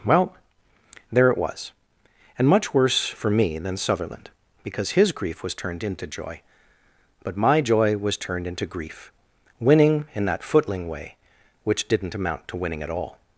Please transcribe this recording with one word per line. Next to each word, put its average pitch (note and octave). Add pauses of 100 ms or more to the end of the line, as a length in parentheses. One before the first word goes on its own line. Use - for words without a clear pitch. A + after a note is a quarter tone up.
Well, D#3 (760)
there B2+
it -
was, - (640)
and C3
much G3
worse C3
for -
me F#2+
than F#2+
Sutherland, - (320)
because -
his F#3+
grief E2
was F#2
turned F2
into F#2+
joy; D#2+ (840)
but F#2+
my C3
joy A2
was G2+
turned F2+
into F2+
grief - (500)
winning D3+ (100)
in G#2
that F2
footling G2
way, D2+ (480)
which -
didn't F#2+
amount F2+
to -
winning E2
at D2
all. E2+ (200)